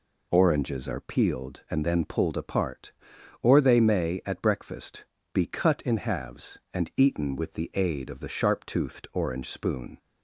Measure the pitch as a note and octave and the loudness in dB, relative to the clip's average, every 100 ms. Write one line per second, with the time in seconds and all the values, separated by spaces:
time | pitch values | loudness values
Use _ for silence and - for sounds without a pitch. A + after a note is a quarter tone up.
0 | _ _ _ F2+ F#2 D2 C2+ C2+ C#2 B1+ | _ _ _ 4 4 4 0 -4 -6 -8
1 | - - G2+ C2 C2 C2+ _ D#2 D#2 E2+ | -4 0 0 0 -8 -12 _ -2 0 0
2 | D#2+ - F2 D#2 - B2 D2 B1+ - _ | 0 0 0 -2 -2 -2 -2 -8 -20 _
3 | - - - - A#2 C#3+ C3 B2 A2 G2+ | -20 -20 -20 -2 4 6 6 4 4 2
4 | E2 F2+ - F#2+ A2 G2+ - A#1+ - - | 0 -2 -4 0 0 0 -6 -10 -10 -16
5 | - _ _ - F2 - E3 C#3+ B2+ A2 | -20 _ _ 0 0 0 0 0 -2 -2
6 | A#2+ E2+ B1 B1 - - _ F#2 E2+ - | -2 -4 -6 -14 -16 -18 _ -4 -2 4
7 | C3+ - C#2+ C#2 D#2+ - D#2+ G2 F2+ D2 | 2 2 -4 -2 -6 -6 -4 -2 -2 -2
8 | C2 C#2 C#2+ - G#2+ G#2 - F2+ C#2+ - | -6 -10 -10 -2 0 0 -2 -2 -2 -6
9 | - F#2 D#2 C2 C2 - F2+ C2+ A1+ B1 | -8 -4 -4 -4 -8 -6 -4 -4 -8 -16
10 | _ _ | _ _